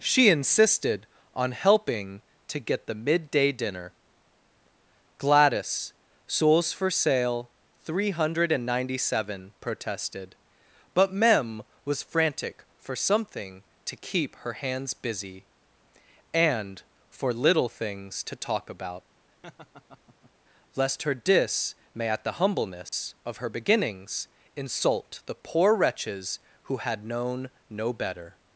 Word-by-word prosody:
She 255 -4 +8
insisted 155 - +5 0.3
on 125 0 0
helping 120 - +2 0.2
to 150 - -4
get 120 - -3
the - - -4
midday 145 +3 +2
dinner. 90 -8 -6 1.3
Gladys 145 -1 +4 0.3
SOULS 160 +2 +4
FOR 190 -1 -1
SALE 125 -9 +1 0.3
three 200 +6 -1
hundred 165 -3 +1
ninety 125 +1 -1
seven 100 -2 -4
protested, 95 -1 -6 0.6
but 190 +1 +5
Mem 195 - +4 0.2
was 145 -1 -1
frantic 160 -3 -1
for - - -8
something 195 - -1 0.2
to - - -4
keep - - -3
her - - -7
hands 130 0 -4
busy, 100 -5 -7 0.9
and 115 - +2 0.3
for 130 - -3
little 125 +2 +3
things 100 -4 -6
to - - -8
talk - - -4
about, 90 +1 -10 1.7
lest 135 +1 0
her 145 -2 0
dis 185 +10 +2 0.2
may 115 0 -3
at 110 0 -2
the - - -4
humbleness 95 - -1
of - - -6
her - - -5
beginnings 110 - 0 0.3
insult 135 -3 -1
the - - -6
poor 190 +6 +3
wretches 100 - -1 0.2
who 135 - -4
had 115 -3 -4
known 125 +3 -4 0.2
no 110 +2 -3
better. 90 -7 -7
130 Hz, 115 wpm, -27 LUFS, 105-160 Hz, 1.7 s, She